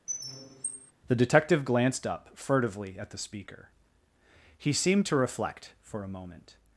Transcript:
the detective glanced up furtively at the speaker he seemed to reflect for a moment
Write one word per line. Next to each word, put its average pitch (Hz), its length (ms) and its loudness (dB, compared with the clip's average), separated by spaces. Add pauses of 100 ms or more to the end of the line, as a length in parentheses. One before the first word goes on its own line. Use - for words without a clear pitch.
(1080)
the 123 80 4
detective 143 500 6
glanced 123 420 2
up 90 280 -6
furtively 104 640 -2
at 101 120 -12
the 101 60 -12
speaker - 520 -12 (880)
he - 140 0
seemed 190 360 4
to - 80 0
reflect 117 580 -2 (100)
for 104 200 -10
a 95 60 -8
moment 90 460 -14 (220)